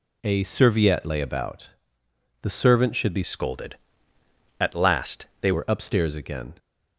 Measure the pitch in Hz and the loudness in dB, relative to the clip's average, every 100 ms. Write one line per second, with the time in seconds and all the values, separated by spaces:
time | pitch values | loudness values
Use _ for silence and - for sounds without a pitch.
0 | _ _ 107 98 95 - 123 110 104 85 | _ _ -2 0 -2 4 4 6 4 2
1 | 82 78 69 67 55 - - _ _ _ | -2 -4 -2 -4 -6 -10 -20 _ _ _
2 | _ _ _ _ - - 127 120 123 120 | _ _ _ _ -8 2 4 6 4 0
3 | 107 90 87 - 67 65 64 - _ _ | -2 -2 -4 -4 -6 -6 -12 -16 _ _
4 | _ _ _ _ _ _ 92 - 92 76 | _ _ _ _ _ _ -4 2 2 2
5 | - - - _ 98 82 - 107 - 95 | -4 -10 -14 _ -2 0 -2 -4 -2 -2
6 | 82 76 69 67 60 - _ _ _ | -2 -4 -8 -10 -10 -16 _ _ _